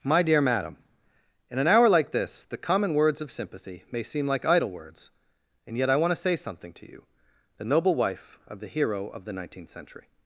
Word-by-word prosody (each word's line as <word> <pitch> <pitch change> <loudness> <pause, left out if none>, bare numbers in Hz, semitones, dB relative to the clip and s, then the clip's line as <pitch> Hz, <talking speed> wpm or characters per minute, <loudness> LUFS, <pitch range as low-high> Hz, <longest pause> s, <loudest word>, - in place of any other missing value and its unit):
MY 160 +6 +4
DEAR 160 -3 +4
MADAM: 120 -7 0 0.7
In 130 - -4
an 140 - +1
hour 230 +6 +8
like 170 -8 +4
this - - -4
the - - -10
common 190 -2 0
words 155 0 +2
of 150 -4 -8
sympathy 90 -2 -11
may 120 - -4
seem 145 +6 -4
like 135 -1 -1
idle 170 - +3
words, 80 -2 -16 0.6
and 115 - -8
yet 130 +1 +2
I - - +5
want 165 +4 +2
to 175 - +1
say 180 +1 0
something 85 - -11
to - - -19
you, - - -20 0.5
the 105 - -9
noble 165 +9 +3
wife - - -4
of 100 0 -14
the 105 - -9
hero 105 -10 -2
of 95 - -14
the 105 - -8
nineteenth 95 -2 -11
century. - - -16
140 Hz, 215 wpm, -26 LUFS, 105-165 Hz, 0.7 s, hour